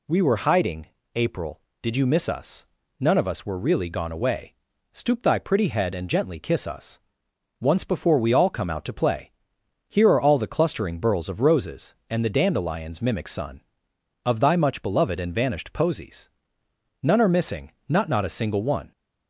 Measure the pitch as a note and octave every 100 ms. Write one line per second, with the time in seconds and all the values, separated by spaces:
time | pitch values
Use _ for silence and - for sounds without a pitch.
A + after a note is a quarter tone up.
0 | - F3+ D#3+ G#2+ D3 F3+ G#2+ D#2+ D2+ _
1 | _ A#2+ A#2 - D#2+ - _ _ A#2+ A#2+
2 | B2+ C#3+ - C#2+ - - - _ _ _
3 | C3+ F#3+ F#2 F2 - F#2 A#2 D#3 F2+ F2
4 | E2 E2 B2 G2+ - _ _ _ _ -
5 | - A#3+ - G#2+ - G3+ G3 G#2+ F#2 F2+
6 | F2+ F3 F#2+ E2 - E3 - C#2+ - -
7 | _ _ _ _ _ _ B2 F3+ - F3
8 | E3+ D3 A2+ B2+ F#3 - F2+ D#2 - -
9 | D#3 F#2 - _ _ _ _ _ _ G3+
10 | A3 C#3 C#3+ C#3+ G#2+ - D#3+ - F#2 E2+
11 | A2+ F#2+ E2 F2+ C3+ D#3 D#2 C2+ - _
12 | _ A2+ A2+ A2+ F#3+ C3 F2 D#2+ D#2+ E2
13 | B2 G2 - - C#2+ C2+ _ _ _ _
14 | _ _ - A2+ C#3 F3 D3 - G#2 G#2+
15 | E3+ F2 F2 F2 C3 E2+ - - E3+ D#3
16 | - - - _ _ _ _ _ _ _
17 | C3+ G#3+ G#3+ F3 - D2+ C#2 _ - E3
18 | F3 A#2 F#2+ - A2 G2+ A#2 A2+ - _
19 | _ _